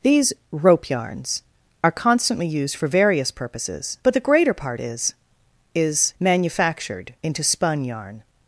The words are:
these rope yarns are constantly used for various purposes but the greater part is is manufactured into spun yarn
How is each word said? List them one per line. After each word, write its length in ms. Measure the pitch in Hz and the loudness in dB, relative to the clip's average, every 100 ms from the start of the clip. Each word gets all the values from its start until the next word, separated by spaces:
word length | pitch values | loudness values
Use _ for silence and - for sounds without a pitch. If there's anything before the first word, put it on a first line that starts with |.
these 300 | 262 294 262 - _ | 4 4 2 -4 _
rope 380 | 151 180 170 - | 2 4 4 2
yarns 540 | 127 117 127 131 - _ _ _ _ | -6 -6 -10 -8 -8 _ _ _ _
are 80 | 165 | 0
constantly 560 | - 240 240 - 240 170 | 2 2 2 0 -4 -2
used 280 | 156 139 | -2 -4
for 120 | - 156 | -4 0
various 420 | 180 208 165 131 | 2 4 2 -2
purposes 720 | - 123 - - 80 - - | -6 -10 -8 -8 -8 -10 0
but 140 | 254 | 0
the 40 | 254 | 0
greater 360 | - 302 311 | 2 4 4
part 260 | - 143 120 | -2 -6 -6
is 340 | 120 117 - - _ _ _ _ _ | -8 -6 -6 -8 _ _ _ _ _
is 380 | 165 160 151 - _ | -2 0 0 -2 _
manufactured 920 | 185 180 170 - 170 160 - 92 - - | 2 2 2 0 0 -2 -10 -10 -12 -8
into 220 | 160 147 | -6 -2
spun 400 | 147 - 170 151 | -2 0 0 -2
yarn 400 | 127 113 98 110 _ _ | -4 -8 -12 -16 _ _